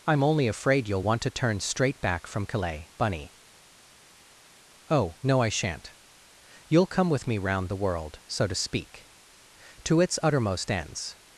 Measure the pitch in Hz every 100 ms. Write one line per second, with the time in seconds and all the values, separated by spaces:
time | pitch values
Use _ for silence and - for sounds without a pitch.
0 | - 151 139 156 123 98 135 139 107 98
1 | 95 113 127 - 123 101 - - 131 -
2 | 98 87 - 110 98 113 90 78 80 -
3 | 117 82 71 - - - - - - -
4 | - - - - - - - - - 151
5 | 92 - 131 131 113 - 107 71 - -
6 | - - - - - - - 156 185 -
7 | 180 139 - 107 95 95 92 98 98 85
8 | 78 - - - 101 92 - 107 - -
9 | - - - - - - - - - 160
10 | 180 - 160 143 107 92 - 92 - -
11 | - - -